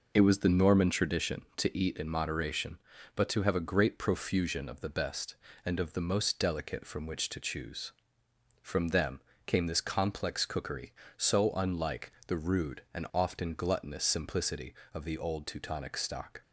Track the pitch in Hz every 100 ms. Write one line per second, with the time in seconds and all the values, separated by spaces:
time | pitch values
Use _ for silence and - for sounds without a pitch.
0 | _ 104 101 98 95 90 95 98 92 -
1 | 85 82 - - - - - 87 95 -
2 | 80 80 78 80 78 - - 82 _ -
3 | - - 101 110 98 90 82 95 110 -
4 | - 90 - 95 85 80 69 - 76 78
5 | 69 - - - - - 90 90 82 -
6 | 87 101 - - 92 78 - - - -
7 | 78 76 - - - 76 58 - - _
8 | _ _ _ _ _ _ - 90 85 92
9 | 71 67 _ _ - 92 85 80 - -
10 | 98 - 90 - - 92 - - - _
11 | - - - 101 107 - 92 85 80 62
12 | - _ - 85 80 95 76 64 _ -
13 | - 90 90 - 85 82 87 92 - 76
14 | - - 76 92 - 69 65 - - 82
15 | 78 80 85 80 73 - - 76 - -
16 | - - - - _